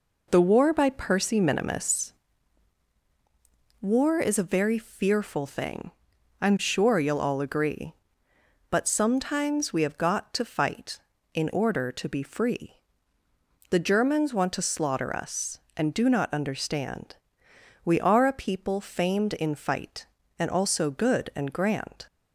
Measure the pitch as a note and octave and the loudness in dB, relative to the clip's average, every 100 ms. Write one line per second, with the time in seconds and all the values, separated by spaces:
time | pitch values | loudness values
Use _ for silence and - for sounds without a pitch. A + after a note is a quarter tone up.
0 | _ _ _ F3+ F3+ A3 D4 D#4+ C#4 C4 | _ _ _ 4 6 6 6 4 0 0
1 | - F#3+ - A3 E3 - - - - - | -2 0 2 2 2 0 -2 -4 -2 -2
2 | - _ _ _ _ _ _ _ _ _ | -4 _ _ _ _ _ _ _ _ _
3 | _ _ _ _ _ _ _ _ G3 A#3 | _ _ _ _ _ _ _ _ 0 2
4 | D4 E4 - G#3+ E3+ F#3 G#3 A3+ - - | 4 2 0 0 0 0 0 -2 -6 -4
5 | F#3+ G#3 G#3 D3+ C#3+ - C3 - - _ | 0 0 0 -6 -6 -6 -6 -8 -14 _
6 | _ _ _ _ G3+ G3 - - A3 G3+ | _ _ _ _ 2 2 2 2 4 4
7 | C#3+ D3 C#3+ C#3 C#3+ D3+ D3+ - D#3+ _ | 2 0 0 -2 -2 -2 -2 -2 -12 _
8 | _ _ _ _ _ _ _ E3+ - - | _ _ _ _ _ _ _ -2 0 0
9 | G#3+ C4 - D4 D4 D4 C#4+ E3 D3 - | 2 0 -2 -2 0 -2 -2 0 -2 0
10 | E3+ G3+ - - A#3 - C#3+ - - - | 0 0 -4 -6 -6 -2 -2 -2 -14 -18
11 | _ _ _ - D#3 F3 A3+ D3+ B2+ - | _ _ _ -4 -2 0 0 0 -4 -6
12 | D#3 C#3 C#3 - A#3 - A#2+ _ _ _ | -6 -6 -6 -2 -2 -2 -10 _ _ _
13 | _ _ _ _ _ _ _ F#3 E3+ G3+ | _ _ _ _ _ _ _ 0 4 2
14 | C4 D4+ D4 A3+ F#3 - - - D3+ C3 | 4 2 2 0 0 -2 -4 -2 -2 0
15 | - - - - - - _ - D#3 D3 | -2 -6 -8 -8 -8 -10 _ -2 -2 2
16 | B3 A#3+ - D3 C#3+ C3+ - D3+ B2+ - | 2 2 0 -2 -4 -6 -4 -4 -4 -10
17 | - - _ _ _ - - _ - E3+ | -14 -20 _ _ _ -20 -20 _ 0 2
18 | F3+ A3 C4+ C4+ - F#3+ - G3 - - | 6 4 4 0 -6 -4 -2 -4 -4 -2
19 | F3+ G3 G#3+ - D#3 D3+ - C3+ - - | 0 0 -2 -2 -2 -2 -4 -4 -6 -18
20 | - _ _ - E3 F3+ G3 - D3+ C3+ | -18 _ _ -6 -2 0 0 0 -2 0
21 | A#3 G3+ - - C#3+ - G3+ G3 - - | 0 0 -2 -6 -6 -2 -2 -2 -6 -16
22 | - _ _ | -20 _ _